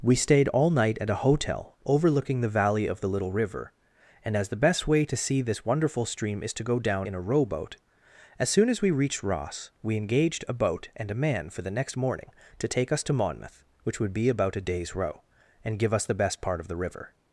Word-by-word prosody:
We 125 +2 +6
stayed 140 +2 +6
all 150 +8 +4
night 110 -8 +3
at 105 0 -1
a 105 - -2
hotel 140 +3 +1
overlooking 140 -3 +3
the 115 -2 -1
valley 105 0 +3
of 95 - -5
the 100 - -1
little 95 -1 -2
river, 105 0 -3 0.5
and 110 -2 -2
as 100 -2 0
the - - -5
best 155 - +3
way 150 0 +5
to 140 -2 -4
see 135 +2 +1
this 110 -3 -4
wonderful 120 -1 +1
stream 105 -3 -4
is 110 +1 -4
to - - -6
go 120 +1 +1
down 100 -5 -1
in 95 0 -6
a 90 - -6
rowboat, 130 +9 0 0.6
as 125 - +1
soon 205 - +6
as 235 -2 +1
we 200 -3 +4
reached 140 - 0
Ross 95 -2 -5
we 110 0 -1
engaged 135 +11 +1
a 130 - -3
boat 120 - -1
and 105 -2 -7
a 115 - -4
man 150 -2 0
for - - -10
the 95 - -6
next 130 +5 -4
morning 130 -1 -2 0.3
to - - -2
take 125 +4 0
us 150 - 0
to 150 - 0
Monmouth, 130 - -4 0.2
which - - -4
would 105 -4 -2
be 115 +4 +2
about 95 -6 0
a 100 - -3
day's 90 -2 -4
row, - - -4 0.4
and 110 -1 -4
give 115 -1 +2
us 110 -3 +2
the - - 0
best 100 -1 0
part 90 -3 -3
of 85 - -17
the 85 -2 -7
river. 90 -1 -7
115 Hz, 240 wpm, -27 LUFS, 105-140 Hz, 0.6 s, We